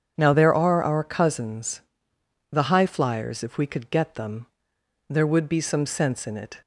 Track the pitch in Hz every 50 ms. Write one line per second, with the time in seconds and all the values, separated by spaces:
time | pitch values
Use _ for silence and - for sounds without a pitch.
0 | _ _ _ - 156 143 143 151 156 160 - 151 165 180 175 175 - 151 151 156
1 | 156 - - - 175 160 - - 120 110 107 110 113 - - - _ _ _ _
2 | _ _ _ _ _ _ _ _ _ _ - 151 135 127 185 185 190 185 - -
3 | 143 127 117 110 113 120 117 - - 117 - - 147 139 - 127 117 _ - 160
4 | 160 - _ 123 110 107 107 113 120 _ _ _ _ _ _ _ _ _ _ _
5 | _ _ 139 151 156 151 156 165 156 143 170 160 156 - - 147 147 - - -
6 | 160 135 123 - - 120 107 104 104 - - - _